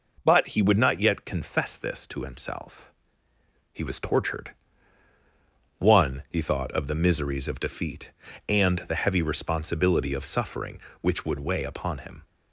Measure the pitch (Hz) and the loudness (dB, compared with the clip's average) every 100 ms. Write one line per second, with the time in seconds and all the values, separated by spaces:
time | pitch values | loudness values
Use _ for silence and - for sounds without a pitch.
0 | _ - - 170 - 113 98 104 131 87 | _ 0 4 4 4 2 4 4 4 4
1 | 107 98 - 90 - - - - 55 - | 2 0 -4 -6 -4 -4 -2 -2 -4 -6
2 | - - 67 64 - 50 50 - - _ | -8 -6 -6 -4 -4 -4 -12 -20 -20 _
3 | _ _ _ _ _ _ _ - 73 - | _ _ _ _ _ _ _ -8 -4 -4
4 | - 131 - - - - _ _ _ _ | 2 2 2 -6 -12 -20 _ _ _ _
5 | _ _ _ _ _ _ _ _ 98 104 | _ _ _ _ _ _ _ _ 6 8
6 | 73 67 - - - 69 65 - 69 76 | 6 -4 -4 -4 -2 -2 -2 -4 -2 2
7 | 90 78 71 69 67 64 76 - 82 65 | 4 2 0 -2 -4 -4 -6 -4 -6 -6
8 | - _ - - - 104 92 90 - - | -14 _ -20 -14 -2 2 2 0 -2 -2
9 | - 92 78 80 - 82 78 80 92 80 | 0 2 2 0 0 -2 -2 0 2 2
10 | 69 67 - - 110 - 50 - - - | 0 -4 0 0 -2 -8 -10 -12 -20 -2
11 | 123 - 80 73 71 90 67 - 90 71 | -2 0 -2 -4 -2 -2 -4 -4 -6 -6
12 | - 50 - _ _ | -10 -16 -20 _ _